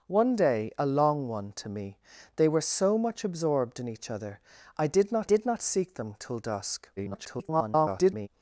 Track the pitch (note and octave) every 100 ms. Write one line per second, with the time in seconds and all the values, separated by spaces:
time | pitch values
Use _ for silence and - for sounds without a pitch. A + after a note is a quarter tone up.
0 | - G3 B3 A#3 D#3 A2+ A2 - C#3+ C#3+
1 | D3+ D3+ B2+ A2 G2+ - A2 G2+ G2 G2
2 | _ - - - D#3+ D#3 - - G3 A3
3 | A#3 A3 G3+ E3+ E3 C#3+ A#2+ - B2 A2
4 | - G#2+ G#2 G#2 _ - - - D#3 F#3+
5 | G3+ A3+ G#3 G#3+ B3 A#3 - G3 F3+ -
6 | A2 G2 - A#2 A#2 G#2 - - - -
7 | G2 G2 - B2 - D#3+ A2 D#3 D#3 F#2+
8 | F#3 G#2+ G2+ _